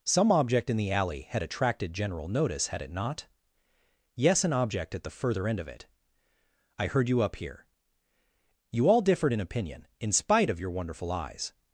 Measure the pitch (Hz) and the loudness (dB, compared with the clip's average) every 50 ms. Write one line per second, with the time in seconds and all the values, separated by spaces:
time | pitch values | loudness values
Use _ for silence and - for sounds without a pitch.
0 | _ - - 175 208 226 196 160 135 117 123 120 - - 120 110 104 95 98 101 | _ 0 2 4 6 6 6 4 4 4 2 2 2 0 0 0 0 0 0 0
1 | 98 87 76 69 - - - - 82 82 - - 135 120 117 _ 101 85 82 98 | 0 0 -4 -8 -10 -6 -4 -4 -4 -4 -2 0 0 0 0 _ -6 -6 -4 -4
2 | 104 101 92 82 76 85 104 135 160 113 78 - - - - - 73 69 80 92 | -4 -4 -4 -6 -6 -4 -2 -2 0 -2 -2 -4 -4 -4 -4 -8 -8 -8 -6 -4
3 | 101 123 156 - - _ _ _ _ _ _ _ _ _ _ _ _ _ _ _ | -4 -4 -6 -8 -14 _ _ _ _ _ _ _ _ _ _ _ _ _ _ _
4 | _ _ _ - 123 165 190 - - 170 147 127 127 110 - 92 82 - - 90 | _ _ _ 2 4 4 4 4 2 2 2 2 0 0 -2 -4 -4 -4 -8 -8
5 | - - - - - 127 110 95 95 110 113 92 80 69 60 55 - _ _ _ | -8 -10 -8 -4 -2 -2 0 0 0 -2 -2 -2 -4 -8 -12 -16 -18 _ _ _
6 | _ _ _ _ _ _ _ _ _ _ _ _ _ _ _ - - - - 135 | _ _ _ _ _ _ _ _ _ _ _ _ _ _ _ -6 -6 0 2 0
7 | 123 120 127 123 107 95 - - 85 71 60 - _ _ _ _ _ _ _ _ | 2 2 2 2 2 0 -2 -8 -10 -12 -12 -14 _ _ _ _ _ _ _ _
8 | _ _ _ _ _ _ _ _ _ _ _ _ _ _ - 113 123 170 220 240 | _ _ _ _ _ _ _ _ _ _ _ _ _ _ 0 2 4 6 6 6
9 | 190 190 185 - - 143 120 107 - - - 120 101 78 65 - - _ _ _ | 6 4 2 4 2 0 2 0 -2 -2 -4 -4 -4 -4 -10 -14 -18 _ _ _
10 | - 107 98 - - - 208 226 208 131 92 82 90 92 87 92 90 82 85 - | -4 0 0 0 2 4 4 4 4 2 0 -2 -4 -4 -4 -4 -4 -6 -6 -6
11 | 87 85 90 87 78 60 - - - - _ _ _ _ | -4 -4 -4 -4 -4 -8 -8 -10 -12 -12 _ _ _ _